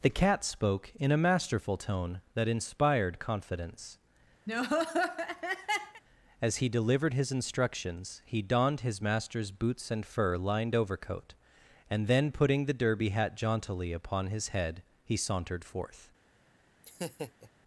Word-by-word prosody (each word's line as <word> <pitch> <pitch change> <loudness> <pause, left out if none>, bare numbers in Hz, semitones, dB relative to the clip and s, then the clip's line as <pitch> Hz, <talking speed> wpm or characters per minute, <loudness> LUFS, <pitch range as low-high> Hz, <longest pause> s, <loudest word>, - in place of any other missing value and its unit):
The 135 - +7
cat 195 +7 +4
spoke 100 -1 0
in 140 0 +3
a 150 - +6
masterful 155 - +3
tone 90 -1 -4
that 115 0 +1
inspired 115 - +2
confidence. 90 -6 -6 2.4
As 115 -1 +3
he 130 - +2
delivered 125 +6 +3
his 135 0 +1
instructions 115 -8 -2
he 115 -3 -2
donned 125 +7 +3
his 115 -6 -3
master's 110 0 -1
boots 115 +4 -2
and 110 -2 -2
fur 95 -6 +1
lined 105 +6 0
overcoat, 105 -5 -2 0.5
and 105 +1 -1
then 135 +4 +5
putting 140 0 +4
the 145 - +1
derby 110 -3 +2
hat 110 +1 0
jauntily 105 -6 -2
upon 90 +3 -3
his 110 +1 -2
head 90 -1 -3 0.2
he - - -1
sauntered 90 -1 -2
forth. - - -9
110 Hz, 125 wpm, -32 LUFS, 95-125 Hz, 2.4 s, The